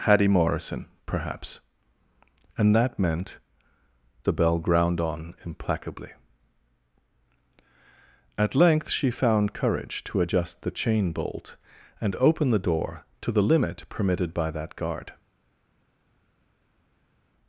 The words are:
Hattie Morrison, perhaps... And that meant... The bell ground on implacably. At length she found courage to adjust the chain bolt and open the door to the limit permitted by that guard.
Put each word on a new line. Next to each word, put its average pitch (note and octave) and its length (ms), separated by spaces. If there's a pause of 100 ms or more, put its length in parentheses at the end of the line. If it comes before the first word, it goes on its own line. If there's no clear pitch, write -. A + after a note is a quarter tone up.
Hattie G#2 260
Morrison, E2 600 (180)
perhaps... - 540 (960)
And G#2+ 180
that A#2+ 220
meant... F2 400 (880)
The F#2 100
bell E2 240
ground E2+ 420
on D#2+ 360 (100)
implacably. - 680 (2250)
At G#2 200
length D#3 340
she - 220
found G#2+ 420
courage - 520
to - 160
adjust E2+ 420
the - 80
chain G#2+ 400
bolt - 440 (460)
and G#2 140
open C#3+ 340
the G#2 160
door E2 400 (160)
to - 100
the G#2 120
limit A#2 460
permitted F2+ 440
by D#2+ 160
that D#2 260
guard. - 380 (2250)